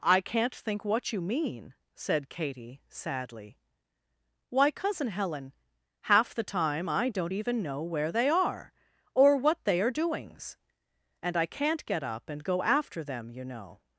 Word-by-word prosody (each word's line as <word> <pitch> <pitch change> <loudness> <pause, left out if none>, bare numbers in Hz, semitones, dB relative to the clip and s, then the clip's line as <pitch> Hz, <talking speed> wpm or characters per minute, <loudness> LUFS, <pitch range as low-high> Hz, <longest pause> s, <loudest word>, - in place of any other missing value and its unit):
"I 185 +1 +7
can't 230 +5 0
think 210 -2 -4
what 220 +3 0
you 200 - -1
mean," 235 - -3 0.2
said 145 -3 -2
Katy, 135 -5 -7
sadly. 115 -5 -7 0.9
"Why, 275 +3 +5
Cousin 355 - -2
Helen, 160 -9 -4 0.5
half 210 +3 +5
the 230 - -2
time 170 -3 -1
I 250 - +2
don't 185 -6 -3
even 220 +4 -1
know 145 -2 -4
where 160 -1 -2
they 240 +5 +3
are, 365 +4 +1 0.4
or 280 +2 +8
what 305 +5 +2
they 185 -2 +3
are 235 +5 +2
doings. 320 +3 -4 0.7
And 175 0 -2
I 165 -1 +3
can't 300 - -1
get 160 - -2
up 115 +3 -6
and 150 0 -7
go 180 +1 0
after 275 - +1
them, 120 -5 -7
you 130 +2 -10
know." 115 -9 -11
185 Hz, 165 wpm, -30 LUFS, 145-245 Hz, 0.9 s, or